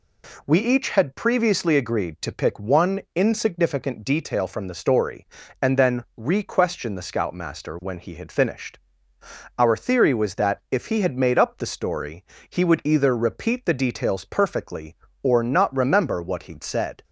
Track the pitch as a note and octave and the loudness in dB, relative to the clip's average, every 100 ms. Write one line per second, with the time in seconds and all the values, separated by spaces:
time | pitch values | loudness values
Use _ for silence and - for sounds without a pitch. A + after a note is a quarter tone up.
0 | _ _ - - - E3 A3+ C4 - - | _ _ -20 -16 2 2 4 0 2 0
1 | D3 - A3+ A#3+ A3+ G3 E3+ D3 A2+ A#2 | 0 -2 0 2 2 2 2 2 2 -2
2 | F2 D#2 - - C3 - G#2 D3 F3+ F#3+ | -2 -6 -10 -2 -2 -2 2 2 2 -2
3 | - E3+ G#3 A3 A3 E3+ E3+ C#3 - - | -4 0 0 2 -2 0 -2 0 -4 -6
4 | G#2+ D#3 - A2 F#2+ A2 F#2+ F2 - B2+ | -2 -2 -2 -4 -2 -4 -6 -4 2 2
5 | D#2+ A1+ _ - - - C3+ C3 B2+ B2 | 2 -6 _ -20 -20 -2 0 4 2 2
6 | - - A2+ G3+ - - F3+ - A#2 F#2+ | -8 -8 -2 -2 0 0 0 -2 -6 -6
7 | - G#2 E2+ F2 D#2+ - - D#2+ F#2 F2+ | -6 -4 -4 -6 -10 -10 -12 -8 -8 -8
8 | F2+ E2 F2 - B2 - - - _ _ | -10 -12 -6 -2 -2 -2 -16 -18 _ _
9 | _ _ - - - - A#2+ A2 - B3+ | _ _ -20 -20 -14 0 2 2 0 4
10 | F#3 A#2+ G#2+ G2 G2+ G2+ _ B2+ - A3 | 4 4 -2 0 -2 -2 _ -4 -2 0
11 | F#3 B2+ B2+ C#3 A#3+ _ - - F#2+ D#2+ | 0 0 2 4 2 _ -10 -4 -4 -4
12 | D2 E2+ _ - - - F3 E3 D3+ D3+ | -6 -12 _ -20 -8 -2 2 2 2 4
13 | C3+ A#2+ A2+ - - A#3+ - C3+ B2+ - | 4 2 0 -2 -4 -2 -2 0 -2 0
14 | A#2 G2 - - G3+ A2+ - E2+ D#2 _ | -2 -2 -4 -2 0 -2 -6 -12 -12 _
15 | _ _ C3 A#2+ A#2 D#3 G3 C3+ B2+ F#3+ | _ _ 2 2 2 2 2 2 2 2
16 | D3 F2+ E2+ F2 - D#2 - A#2 F#2 - | 0 -4 -4 -6 -6 -14 -6 -4 -4 -8
17 | _ | _